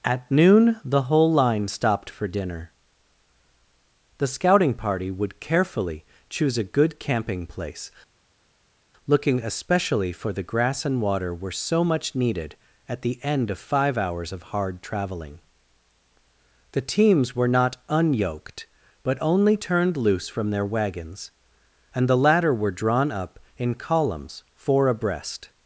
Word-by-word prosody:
At 125 +1 -2
noon 210 +10 +7
the 140 +1 +1
whole 155 +4 +4
line 120 -9 +3
stopped 100 +1 -1
for 105 - -6
dinner. 90 -4 -7 1.5
The 140 - 0
scouting 180 +3 +4
party 100 -5 -4
would 100 +1 -5
carefully 150 - -1 0.2
choose 135 -6 -1
a 105 -5 -3
good 150 +2 +2
camping 110 -9 -3
place, 85 - -10 1.2
looking 140 -3 +3
especially 115 - -1
for 100 +3 -6
the 95 - -5
grass 120 - -1
and 135 -4 -1
water 95 -4 -2
were 95 +2 -9
so 165 - 0
much 160 -2 -1
needed 110 - -2 0.3
at 120 +1 -7
the 120 +1 -3
end 140 -6 -1
of 95 - -4
five 140 -3 0
hours 85 -2 -4
of 90 - -10
hard 95 -3 -5
traveling. 90 -7 -8 1.3
The - - -1
teams 140 - +3
were 125 0 +1
not 125 0 +2
unyoked, 130 - -1 0.4
but 130 0 -1
only 200 +7 +4
turned 180 -3 0
loose 105 -8 0
from 110 -2 -4
their 100 -1 -1
wagons, 100 -4 -5 0.6
and 125 0 +2
the 130 -1 +4
latter 155 +3 +5
were 105 -3 -1
drawn 115 +9 0
up 95 -4 -8 0.2
in 120 -1 -2
columns, 145 - -2
four 135 -1 +2
abreast. 110 -3 -4
120 Hz, 140 wpm, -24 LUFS, 100-145 Hz, 1.5 s, noon